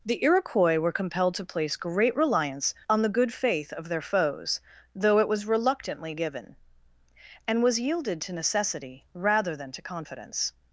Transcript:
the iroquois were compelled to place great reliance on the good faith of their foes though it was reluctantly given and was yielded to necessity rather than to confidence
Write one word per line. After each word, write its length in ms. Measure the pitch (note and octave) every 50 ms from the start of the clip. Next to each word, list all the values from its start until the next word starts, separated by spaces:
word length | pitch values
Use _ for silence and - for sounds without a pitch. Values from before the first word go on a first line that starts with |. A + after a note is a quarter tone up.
| _
the 220 | G#3+ A#3+ - -
iroquois 540 | D4 F4 F#4+ - - - A3 F3+ E3 D#3+
were 160 | D#3+ D#3 E3+ D#3+
compelled 420 | - F#3+ F3 - F#3 F#3 F#3 F3+
to 100 | - F#3
place 300 | - - E3+ D#3 D3 -
great 400 | - - F3 E3+ F#3+ A3 A#3+ -
reliance 580 | - D#4 D4+ G#3+ E3 D3+ C#3+ C3+ C#3+ - - - - - -
on 120 | G#3+ A3
the 100 | A3 G#3+
good 220 | F#3+ A#3+ B3+ A#3 -
faith 400 | - - B3 F#3+ D3+ D3 - -
of 160 | D#3+ D#3+ E3
their 120 | E3+ D#3+
foes 600 | - - - F#3+ E3 D3 C#3 D#2 E2 - - - _ - - - _ _ _
though 240 | F#3+ F#3+ G#3+ G#3 G#3+
it 80 | A3
was 180 | - G#3+ G#3 G#3
reluctantly 720 | G#3+ A3+ A3+ A3+ B3+ C#4 - - G3 D3+ C#3+ D#3 D#3+ D#3
given 400 | D#3 E3 D#3 C#3 B2 G#2+ - - - - - - _ _ _ _ _ _ _ _ - - - - - _ -
and 120 | A3+ A#3
was 200 | A#3+ B3 A3+ A#3
yielded 400 | A#3+ C#4 E4 F4 C#4+ A#3 F3 D#3+
to 120 | - - F3+
necessity 720 | E3 E3 - - G#3 G#3 - - C#3+ C#3 B2+ B2+ B2+ _ _ _
rather 440 | F3 F3+ G#3 G#3 A3 G3+ F3+ D#3
than 160 | C#3+ C#3 C3+ C3
to 80 | -
confidence 720 | _ - F#3 E3 D#3 - C3 B2 G#2+ - - - - - _ _ _ _